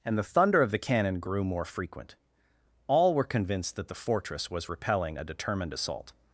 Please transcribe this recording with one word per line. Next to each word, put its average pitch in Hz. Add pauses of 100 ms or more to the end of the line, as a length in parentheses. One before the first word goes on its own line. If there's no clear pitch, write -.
And 113
the 104
thunder 185
of 117
the 107
cannon 101
grew 95
more 87
frequent. - (720)
All 165
were 139
convinced 98
that 92
the -
fortress 95
was 85
repelling 85
a 69
determined 85
assault. - (220)